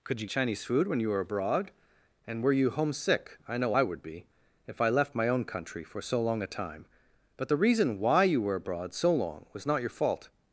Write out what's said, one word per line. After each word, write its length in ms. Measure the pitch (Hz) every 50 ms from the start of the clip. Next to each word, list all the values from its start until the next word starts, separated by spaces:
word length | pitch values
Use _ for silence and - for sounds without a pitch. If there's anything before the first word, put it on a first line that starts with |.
| _
Could 160 | - 135 110
you 80 | 110 98
Chinese 360 | - 135 131 120 104 - -
food 240 | - 117 135 185 202
when 120 | - 117
you 100 | 110 107
were 100 | 104 98
abroad, 520 | 92 90 104 101 95 104 127 175 202 196 _ _ _ _ _ _ _ _ _ _ _
and 160 | - 113 113
were 100 | 117 139
you 180 | 139 135 131 123
homesick? 680 | - 151 156 151 143 - - - 165 - - - - - _ -
I 100 | 113 120
know 160 | 127 117
I 120 | 104 131 135
would 180 | 98 85 73
be 260 | - 78 80 87 - _ _ _ _ _ _ _ _
if 140 | - - -
I 100 | 117 113
left 240 | 117 139 143 - -
my 140 | 117 113
own 160 | 120 123 127 120
country 400 | - - 92 80 - - 85 80
for 180 | - - 101
so 200 | - - 131 120
long 200 | 117 113 113 110
a 60 | 98
time; 380 | - - - 98 82 78 78 73 _ _ _ _ _ _ _ _ _ _
but 140 | - 135 -
the 80 | 147
reason 420 | 147 196 233 240 220 196 131 107 95
why 240 | 101 117 139 175 196
you 180 | 190 160 123
were 140 | 104 101 98
abroad 380 | 92 78 - 90 85 90 87 -
so 200 | - - 175 170
long 320 | 135 98 82 76 - - _
was 140 | _ 101 -
not 160 | 143 151 135
your 80 | 120 110
fault. 400 | - - 151 123 92 - - - _ _ _ _